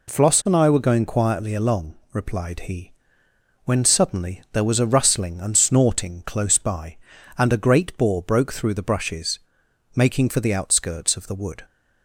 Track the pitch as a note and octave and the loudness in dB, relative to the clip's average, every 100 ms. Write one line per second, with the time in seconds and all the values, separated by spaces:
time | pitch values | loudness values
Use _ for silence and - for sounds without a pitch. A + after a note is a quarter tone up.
0 | - - D3 - G3+ F3 D#3 D3 B2 A#2 | -8 2 4 4 2 4 4 4 4 2
1 | G#2+ B2 A2+ G#2 G#2+ G#2+ A2+ G#2 D#2 - | 2 0 0 -2 -4 -2 0 -2 -4 -16
2 | _ G#2+ - G2 E2+ E2+ - F2+ F2 _ | _ -8 -6 -8 -6 -8 -8 -10 -12 _
3 | _ _ _ _ _ _ - B2+ B2 - | _ _ _ _ _ _ -2 0 2 2
4 | F#3 G2 F2 F#2+ _ A2 G#2+ A2+ A#2+ C3 | 2 0 -6 -10 _ -2 0 0 2 4
5 | - - F2+ E2+ G2+ G#2+ - C3 B2 - | 4 0 -4 -6 -2 0 4 4 4 2
6 | F#2 F2 - A2 G#2 - - F2 D#2+ - | -6 -10 -8 -4 0 0 -2 -6 -10 -16
7 | - - - - B2 A#2+ B2 C3 F3+ - | -20 -20 -16 -2 0 2 4 4 2 0
8 | A#2 F2+ - A2+ C3+ - A2+ G2+ F#2+ G2+ | 0 0 0 0 0 -4 -4 -2 -2 -4
9 | - D#2+ D#2+ - _ _ _ _ _ - | -4 -8 -8 -10 _ _ _ _ _ 0
10 | B2+ - B2+ - A2 F#2+ - - F2+ E2 | 0 2 0 0 -2 -4 -2 -2 -2 -4
11 | D#2+ - - G2 G2+ - - _ _ _ | -4 -4 -8 -8 -8 -10 -20 _ _ _